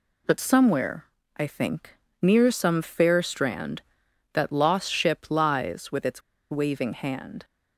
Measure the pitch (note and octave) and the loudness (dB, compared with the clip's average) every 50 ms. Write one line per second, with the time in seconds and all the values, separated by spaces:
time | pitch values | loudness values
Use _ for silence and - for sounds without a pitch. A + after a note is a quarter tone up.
0 | _ _ _ _ _ - D#3+ - - - - C4 C4 A#3 E3+ C3 A2 E2 - E3 | _ _ _ _ _ -2 -2 -2 2 2 4 6 6 6 4 2 -2 -4 -6 -10
1 | - _ _ _ _ _ _ - D3+ C#3+ - - C3 D#2+ - D#3+ - - _ _ | -14 _ _ _ _ _ _ -6 -6 -6 -4 -4 -4 -4 -4 -6 -10 -18 _ _
2 | _ _ _ _ - F3+ G#3 A#3 A#3+ B3+ A#3 - - F3 E3+ E3 D#3+ - - - | _ _ _ _ 2 4 6 6 4 4 2 2 0 0 0 0 -2 -6 0 2
3 | E3+ E3+ F3 F3 F3 - - - D3 B2+ G2+ D#2+ D#2+ C#2+ D#3 - _ _ _ _ | 4 4 4 2 0 -2 -4 -4 -4 -4 -4 -6 -8 -8 -8 -10 _ _ _ _
4 | _ _ _ _ _ _ _ D#3 D3 - D3 C#3+ D3 D#3+ F3+ G3 - - - - | _ _ _ _ _ _ _ -4 -4 -2 0 2 2 2 2 0 -2 -6 -6 0
5 | - E3+ D#3 _ - - D#3 D#3+ D#3 D3+ C#3+ C3 - F2 E2+ - - - - C#3 | 0 0 0 _ -4 -4 0 0 2 2 0 -2 -4 -6 -8 -10 -10 -8 -8 -4
6 | - B2+ - - _ _ _ _ _ _ D3+ D3 D3 D3 C#3 - C3+ A2+ - - | -4 -4 -6 -6 _ _ _ _ _ _ -4 -4 -2 -2 -2 -4 -4 -6 -6 -6
7 | - C#3 C3 - - - - - - _ _ _ _ _ _ | -8 -8 -8 -8 -10 -14 -16 -16 -16 _ _ _ _ _ _